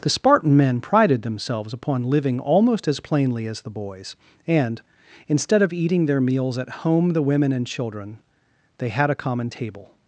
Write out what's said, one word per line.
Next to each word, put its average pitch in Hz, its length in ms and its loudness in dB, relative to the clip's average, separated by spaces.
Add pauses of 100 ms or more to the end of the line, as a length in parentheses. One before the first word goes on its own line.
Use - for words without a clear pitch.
The - 80 -2
Spartan 156 480 4
men 127 240 2
prided 151 440 2
themselves 110 500 -6
upon 123 360 -4
living 135 300 0
almost 208 480 2
as 143 140 -2
plainly 127 480 0
as 110 140 -8
the 113 100 -12
boys, 98 440 -10 (320)
and, 127 320 0 (480)
instead 202 360 2
of 170 100 0
eating 175 320 2
their 139 160 2
meals 127 380 0
at - 240 -10
home 170 300 4
the 160 100 2
women 143 280 2
and 123 140 0
children, 107 540 -8 (580)
they 123 120 -4
had 143 200 0
a 143 60 0
common 120 340 -4
table. 107 480 -10 (140)